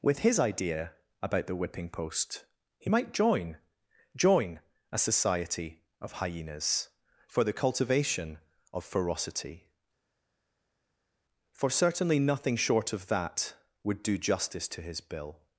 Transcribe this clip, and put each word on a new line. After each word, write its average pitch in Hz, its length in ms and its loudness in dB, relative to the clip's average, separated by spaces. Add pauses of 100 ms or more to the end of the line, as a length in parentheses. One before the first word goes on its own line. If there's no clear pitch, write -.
With 143 160 4
his 226 200 4
idea 85 540 0 (280)
about 92 240 0
the 90 100 -4
whipping 87 320 -4
post - 580 -6 (340)
he - 100 -4
might 220 240 2
join 113 440 0 (580)
join 131 440 4 (320)
a - 60 -4
society 87 880 0 (180)
of - 120 -10
hyenas 80 760 -4 (380)
for - 160 2
the 107 100 2
cultivation 127 880 0 (340)
of 90 100 -4
ferocity, - 840 -4 (1900)
for - 160 0
certainly 170 500 2
nothing 139 360 2
short 113 380 2
of 95 140 -8
that - 480 -2 (280)
would 104 180 -2
do 104 160 0
justice 92 520 -2
to - 120 -10
his 82 200 -8
bill. 76 400 -10 (180)